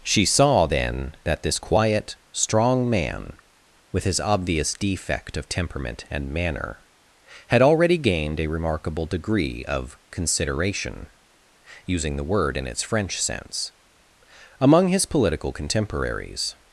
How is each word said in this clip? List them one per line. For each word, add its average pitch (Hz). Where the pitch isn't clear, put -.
She -
saw 131
then 65
that 78
this -
quiet, 107
strong 123
man, 57
with 95
his 90
obvious 87
defect -
of -
temperament 67
and 69
manner, 80
had 123
already 165
gained 80
a 80
remarkable 80
degree 80
of 65
"consideration," 78
using 76
the 71
word 76
in 65
its 60
French 104
sense, -
among 160
his 185
political 80
contemporaries. 62